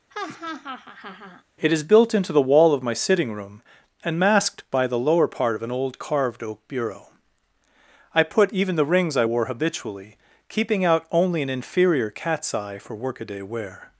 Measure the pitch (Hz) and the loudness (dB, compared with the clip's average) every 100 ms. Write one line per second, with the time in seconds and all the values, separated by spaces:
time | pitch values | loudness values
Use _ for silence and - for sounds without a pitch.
0 | _ 415 359 - 330 302 277 247 - 208 | _ -12 -12 -10 -12 -12 -14 -16 -18 -20
1 | 208 185 196 175 _ _ 156 156 151 214 | -18 -18 -20 -20 _ _ -2 -2 6 6
2 | 226 208 180 151 131 143 165 139 123 113 | 6 0 2 2 6 6 6 4 -2 -4
3 | - 185 127 104 101 107 _ _ _ _ | 0 0 0 -6 -10 -16 _ _ _ _
4 | 170 160 190 214 - - - 131 127 120 | -6 0 2 2 0 -8 -4 -2 0 0
5 | 135 170 147 - 123 107 113 127 131 123 | 2 2 2 0 -2 -2 -4 -4 -4 -6
6 | - 147 131 - 113 107 _ 131 113 95 | -4 -2 -2 -4 -12 -12 _ -6 -6 -8
7 | - _ _ _ _ _ _ _ _ _ | -18 _ _ _ _ _ _ _ _ _
8 | _ 160 160 - 196 196 190 165 147 180 | _ 0 0 2 2 2 0 0 2 2
9 | 175 135 117 117 117 117 160 - 113 98 | 2 0 0 0 -2 -2 -4 -4 -10 -12
10 | 104 _ _ _ _ - 220 202 180 165 | -14 _ _ _ _ -4 -2 0 2 2
11 | - 165 185 170 135 131 - - 185 151 | 2 0 2 0 -2 -4 -2 2 4 2
12 | 107 - 170 160 - 113 101 101 - 107 | -2 -4 -4 -4 -4 -6 -6 -10 -10 -8
13 | 127 131 104 101 98 113 101 98 - | -6 -8 -10 -10 -8 -8 -8 -12 -20